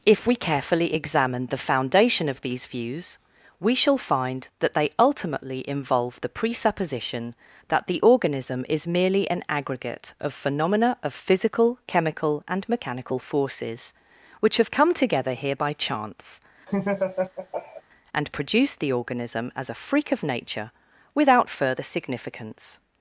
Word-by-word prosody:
If 215 -1 +7
we 240 +1 +5
carefully 165 - +1
examine 145 -5 +1
the 135 0 -4
foundation 165 - +4
of 135 -1 -4
these 125 -2 -4
views, 125 +7 -6 0.4
we 220 +8 +3
shall 275 +1 +5
find 130 - -2
that - - 0
they 150 - +2
ultimately 160 - +1
involve 125 -3 -1
the - - -4
presupposition 170 - -2 0.3
that - - +1
the 180 - -2
organism 140 - +4
is 155 +1 -1
merely 185 +3 +2
an 175 - -2
aggregate 135 -5 -5
of 145 -1 -4
phenomena 170 - +1
of 145 -3 -3
physical, 225 - +2
chemical, 155 -4 0
and 185 +4 -3
mechanical 130 - -3
forces, 135 -5 -2 0.5
which 220 - +4
have 230 -2 +3
come 305 +6 +5
together 130 - +1
here 140 +2 -3
by 145 0 -1
chance, 110 -9 -3 1.7
and 150 -1 -1
produced 220 - +2
the 145 -4 -1
organism 120 -1 -4
as 135 -3 -6
a 115 - -7
freak 290 - -1
of 270 - -1
nature - - -4 0.4
without 265 -5 +6
further 130 -2 -1
significance. 125 -8 -5
150 Hz, 135 wpm, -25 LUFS, 130-210 Hz, 1.7 s, If